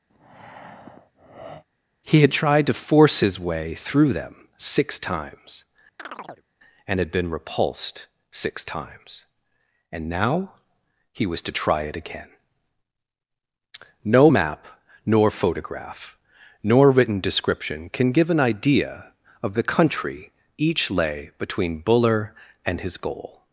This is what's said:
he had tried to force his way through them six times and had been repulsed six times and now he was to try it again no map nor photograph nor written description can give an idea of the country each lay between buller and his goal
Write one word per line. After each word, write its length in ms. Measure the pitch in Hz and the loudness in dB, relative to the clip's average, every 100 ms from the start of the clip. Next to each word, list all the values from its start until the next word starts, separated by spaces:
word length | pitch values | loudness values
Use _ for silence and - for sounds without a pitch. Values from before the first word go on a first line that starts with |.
| _ _ _ - - - - - - - _ _ _ - - - _ _ _ _ | _ _ _ -20 -20 -20 -20 -20 -20 -20 _ _ _ -20 -18 -18 _ _ _ _
he 160 | - 156 | 2 6
had 100 | 143 | 6
tried 360 | - 156 147 143 | 4 2 2 2
to 80 | |
force 460 | 117 - 151 151 - | -4 2 6 6 6
his 200 | 104 92 | 0 0
way 340 | 87 80 80 | -4 -4 -6
through 380 | 76 - 139 151 | -10 -2 2 2
them 240 | 85 64 - _ _ | 2 -6 -16 _ _
six 400 | - - - - | 2 2 0 -4
times 680 | - 85 71 - - - - _ _ - - - 185 - _ _ _ _ - | -4 -6 -6 -16 -10 -10 -10 _ _ -20 -18 -16 -18 -20 _ _ _ _ -6
and 140 | 95 | -4
had 100 | 85 | -2
been 200 | 92 87 | -2 -4
repulsed 760 | 80 - - 82 - - - - _ _ | -6 -8 -4 -4 -2 -8 -10 -20 _ _
six 340 | - - - | -6 -6 -6
times 600 | - 76 69 - - - _ _ _ _ _ _ _ | -10 -10 -12 -18 -16 -16 _ _ _ _ _ _ _
and 200 | 85 80 | -10 -8
now 420 | 87 110 165 190 _ _ _ _ _ _ | -2 -2 -2 -6 _ _ _ _ _ _
he 140 | - 98 | -6 -4
was 160 | 82 | -4
to 100 | - | -6
try 300 | - - 78 | -4 0 0
it 140 | 76 78 | -2 -10
again 320 | - 78 - _ _ _ _ _ _ _ _ _ _ _ _ _ _ - - _ | -12 -16 -16 _ _ _ _ _ _ _ _ _ _ _ _ _ _ -20 -20 _
no 260 | 104 123 151 | 2 8 8
map 400 | 120 76 76 - - _ - - | 6 0 -6 -16 -20 _ -10 2
nor 240 | 110 107 | 4 4
photograph 880 | - 95 78 - 69 - - - _ _ _ - _ | 2 -2 -2 -8 -12 -14 -18 -20 _ _ _ -20 _
nor 300 | 107 123 139 | 2 6 8
written 300 | 127 113 101 | 6 2 0
description 680 | 90 - - 87 - 78 85 | -2 -2 -2 -4 -6 -10 -12
can 220 | - 127 | -2 0
give 180 | 135 165 | 2 2
an 100 | 165 | 2
idea 680 | 123 104 143 123 67 69 - _ _ _ | 0 0 2 2 0 -10 -20 _ _ _
of 120 | 107 | -4
the 100 | 104 | -4
country 680 | - - 160 - 73 71 - _ _ - | -2 2 2 0 -8 -12 -18 _ _ -4
each 320 | 151 156 - | -2 -2 -2
lay 400 | 92 80 73 73 _ | -2 -2 -4 -12 _
between 420 | - - 90 80 | -8 -4 -4 -4
buller 540 | 92 120 117 110 107 - - _ - | 2 2 4 0 -4 -14 -20 _ -6
and 160 | 87 | -6
his 160 | 92 - | -6 -6
goal 420 | - - - _ _ | -8 -10 -14 _ _